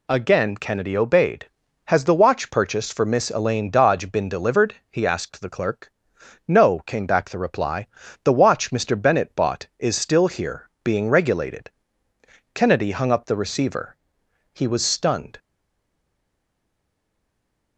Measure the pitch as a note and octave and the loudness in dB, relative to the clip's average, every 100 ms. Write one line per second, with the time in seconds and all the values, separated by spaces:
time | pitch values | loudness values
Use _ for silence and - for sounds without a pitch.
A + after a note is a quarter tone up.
0 | - C3 A2+ F#3+ G#2+ G2+ - G2+ F#2+ G2 | -2 -2 4 4 2 -4 -6 -4 -2 0
1 | A#2 F3 G#2 - - _ _ _ - D#3+ | 2 2 2 -4 -18 _ _ _ 0 0
2 | C#3 E3 A3+ B3+ - B2 G2 G#2+ - - | 2 4 4 4 -2 -2 0 -4 -6 -4
3 | G#2+ A#2+ - A2 A2 A2 G#2 B2+ A#2 F#2+ | -2 0 -4 -4 -2 -2 0 4 4 2
4 | G2 G#2+ G2 F#2 G2+ D3+ G#3+ - _ - | -2 -4 -4 -2 0 0 0 -4 _ -4
5 | G2+ E2+ - - F#2 - F#2 - - _ | -2 -2 -8 -14 -12 -6 -6 -6 -16 _
6 | _ _ - - - F#3+ D3 F2 - A2+ | _ _ -20 -16 0 4 4 2 -6 -8
7 | F#2+ F#2 - F#2 F2+ - D2+ E2+ G#2+ _ | 0 0 -2 -8 -8 -4 -4 -6 -10 _
8 | - - - B2 G#3 F3 - B2 - A2 | -20 -2 0 4 4 4 -2 -6 -4 0
9 | A#2+ D#3 - - D#2+ C2+ - _ A#2 G#2+ | 2 0 -2 -2 -2 -2 -14 _ -4 -4
10 | - D#3+ F3+ - D#2 - - _ A#2+ G#2+ | 0 2 0 -2 -8 -8 -18 _ -2 -2
11 | G#2+ D3+ D3 F2+ C2+ - - _ _ _ | 2 2 2 -2 -4 -10 -18 _ _ _
12 | _ _ _ _ _ - A#3+ C#3+ G#2 F#2+ | _ _ _ _ _ -2 2 2 0 -2
13 | B2+ A#2 - G#2 G2 - C3+ - - _ | 0 0 0 -4 -2 -2 -4 -4 -10 _
14 | _ _ _ _ _ - C3 A#2 - - | _ _ _ _ _ -6 -2 -2 -2 -2
15 | E3+ G#2+ - - _ _ _ _ _ _ | -2 -2 -8 -20 _ _ _ _ _ _
16 | _ _ _ _ _ _ _ _ _ _ | _ _ _ _ _ _ _ _ _ _
17 | _ _ _ _ _ _ _ | _ _ _ _ _ _ _